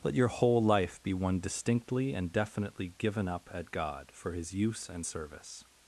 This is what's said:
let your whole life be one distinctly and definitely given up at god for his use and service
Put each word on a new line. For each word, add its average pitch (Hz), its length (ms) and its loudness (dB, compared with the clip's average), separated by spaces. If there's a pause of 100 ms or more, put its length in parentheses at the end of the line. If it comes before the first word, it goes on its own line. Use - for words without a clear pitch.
let 139 120 0
your 123 140 6
whole 120 340 4
life 104 400 4
be 95 100 0
one 92 260 2
distinctly 123 720 -2
and 90 180 -2
definitely 104 680 -2
given 104 300 0
up 90 260 -6
at 87 160 -8
god 73 420 -6
for - 220 -6
his 85 200 -6
use 110 360 0
and 87 160 -8
service - 640 -10 (240)